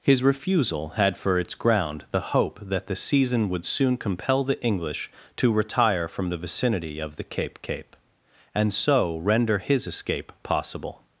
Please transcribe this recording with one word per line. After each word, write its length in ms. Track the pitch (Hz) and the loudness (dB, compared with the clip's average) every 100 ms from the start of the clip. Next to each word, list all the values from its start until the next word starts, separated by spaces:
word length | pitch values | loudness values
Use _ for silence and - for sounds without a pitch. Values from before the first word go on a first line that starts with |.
His 200 | - 131 | 4 4
refusal 640 | 131 135 - 185 131 76 76 | 4 2 0 2 2 -2 -4
had 260 | - 98 | 2 2
for 240 | - 98 90 | 2 0 2
its 140 | 87 | 0
ground 520 | - 117 107 80 78 - | 0 2 2 0 -6 -4
the 220 | - - | -4 0
hope 280 | 135 92 - | 0 0 -4
that 280 | 98 95 - | -4 -4 -2
the 80 | |
season 540 | 95 - 143 127 120 104 | -4 0 2 2 2 0
would 180 | 90 - | -2 -4
soon 300 | - 135 123 | 0 0 0
compel 460 | 104 90 - 135 | -2 -2 0 0
the 180 | 135 - | 0 0
English 480 | 120 98 80 73 - - - - | 0 0 -2 -6 -10 -14 -18 0
to 160 | 123 | 2
retire 540 | 107 104 - 117 92 85 | 2 0 2 2 2 -2
from 240 | - 90 | -2 -2
the 80 | 85 | -2
vicinity 600 | 87 - 123 98 80 76 | -4 -2 0 0 -2 -6
of 180 | 78 73 | -6 -6
the 60 | |
Cape 380 | - - 76 - | -8 -4 -6 -6
Cape, 340 | - 73 - - _ _ _ _ _ | -8 -8 -10 -20 _ _ _ _ _
and 180 | 107 107 | 0 0
so 440 | - - 139 90 82 | 0 2 2 2 0
render 420 | 90 110 113 101 | 2 2 2 0
his 260 | - 139 | 0 -2
escape 480 | 90 - - 76 - - | 0 -6 -4 -4 -6 -16
possible. 600 | - 80 - 76 78 - _ _ | -2 -2 -2 -8 -10 -12 _ _